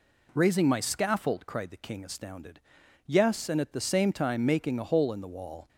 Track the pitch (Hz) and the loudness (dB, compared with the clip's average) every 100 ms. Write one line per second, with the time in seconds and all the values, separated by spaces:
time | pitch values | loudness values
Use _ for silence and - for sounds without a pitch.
0 | _ _ _ 143 180 190 156 120 - - | _ _ _ 2 4 6 4 4 0 -2
1 | 202 214 147 95 - 117 95 92 - 104 | 0 0 0 -2 -4 -8 -8 -12 -10 -10
2 | 92 - 98 92 80 - _ - _ _ | -8 -12 -10 -12 -14 -20 _ -20 _ _
3 | - 160 226 214 - 156 139 135 - 185 | 2 4 4 0 -2 -2 -2 -4 0 2
4 | 202 - 139 120 120 156 147 123 113 165 | 2 2 -2 2 2 2 0 -4 2 2
5 | 139 104 95 90 90 82 - | 2 -2 -10 -10 -10 -12 -16